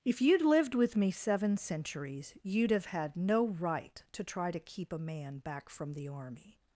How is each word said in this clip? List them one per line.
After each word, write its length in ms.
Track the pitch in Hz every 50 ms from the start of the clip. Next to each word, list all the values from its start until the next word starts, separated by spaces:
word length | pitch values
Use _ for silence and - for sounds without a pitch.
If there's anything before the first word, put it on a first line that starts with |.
| _
"If 160 | 254 240 -
you'd 220 | 247 285 370 349
lived 320 | 320 302 302 320 311 254 -
with 220 | 240 240 240 -
me 160 | 214 202 190
seven 460 | 180 - - 226 202 190 214 208 202
centuries 760 | 196 - - 175 156 156 - - 147 143 139 139 139 139 - - -
you'd 300 | _ 190 190 220 233 214
have 160 | 220 202 -
had 280 | - - 170 151 - -
no 300 | 170 180 190 214 226 240
right 580 | 226 190 160 175 170 160 143 - - _ - - _ -
to 100 | - 190
try 260 | - - 190 175 180
to 100 | 170 165
keep 320 | - - - - 175 -
a 60 | 175
man 400 | 160 160 160 160 151 143 139 139
back 320 | 139 - 156 147 143 - -
from 240 | - - 151 143 147
the 140 | 147 143
Army." 520 | 139 143 139 131 127 120 - - 208 - _ _ _ _